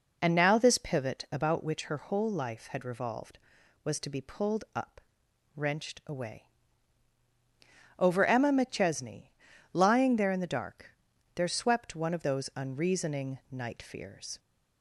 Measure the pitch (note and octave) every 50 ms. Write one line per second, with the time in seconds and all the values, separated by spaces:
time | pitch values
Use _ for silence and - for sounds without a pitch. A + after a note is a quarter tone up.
0 | _ _ _ _ - E3+ E3+ E3+ E3+ F#3 G#3+ A#3 B3+ B3 - - - - - D3+
1 | C3 C3 - - - _ - C3 D#3+ D#3 E3 - - D#3 D#3 - - - D#3 C#3+
2 | - - G3+ G3+ A3 A3+ G#3 D#3+ C3 A#2+ A2+ A2+ - - - C3 B2 B2 A#2+ A2+
3 | B2+ A#2+ G#2+ - - - - - _ _ _ _ _ _ _ _ _ D3+ D3 -
4 | - D3 C#3+ C3+ - - - - G#3 G#3 G#3+ A3 - _ _ A#2 - _ _ -
5 | _ _ _ _ _ _ _ _ _ _ _ C#3+ D3 D3 D3 D#3 - - - -
6 | _ - D3+ C3 B2 A2 A#2 A2+ _ _ _ _ _ _ _ _ _ _ _ _
7 | _ _ _ _ _ _ _ _ _ _ _ _ - _ _ - - _ _ -
8 | F#3 F3+ E3+ F#3+ G3 - A3+ B3 C#4+ C#4+ C#4 C4 B3 - - - G3 E3+ D3+ A#2+
9 | B2+ A2 G2+ - - _ _ _ _ - - - - _ - E3+ F#3 G3+ A#3 B3+
10 | C4 C4 B3 G#3+ G3+ F#3+ F#3+ F#3 F3+ D3+ D3 B2 G2+ E2+ - - - - _ _
11 | _ _ _ _ _ _ _ - F3 E3+ - - - A#3 A#3+ A#3 - - - D#3
12 | D#3+ E3 E3+ E3 - D3 C3+ C3+ C3+ - _ C3+ C3+ C3+ C3 C3+ E3 F3+ F#3+ F3
13 | - D#3+ C#3+ C#3 C3+ C3+ C3+ - _ _ B2+ B2+ B2 A#2 - - - - - -
14 | - G2 G#2 - - - - - _ _ _ _ _ _ _ _